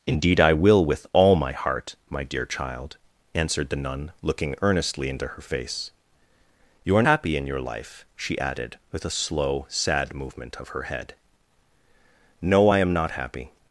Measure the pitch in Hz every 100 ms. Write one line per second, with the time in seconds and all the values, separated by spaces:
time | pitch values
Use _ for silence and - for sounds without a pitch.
0 | - 80 85 87 80 80 98 104 76 69
1 | - - 95 90 67 - - 65 - -
2 | _ 69 67 65 62 - 67 62 73 -
3 | _ _ _ 82 80 - 73 73 67 67
4 | 76 _ 80 - 76 67 101 90 - -
5 | 67 67 65 - - 67 60 - - _
6 | _ _ _ _ _ _ _ _ - 101
7 | 127 151 87 73 69 67 62 57 - -
8 | _ - - - 67 65 60 - _ 82
9 | 82 - - 76 69 69 69 - - 73
10 | 67 67 67 - 60 - 64 67 67 67
11 | - - _ _ _ _ _ _ _ _
12 | _ _ _ _ 85 98 104 98 90 87
13 | 80 - 64 69 62 _ _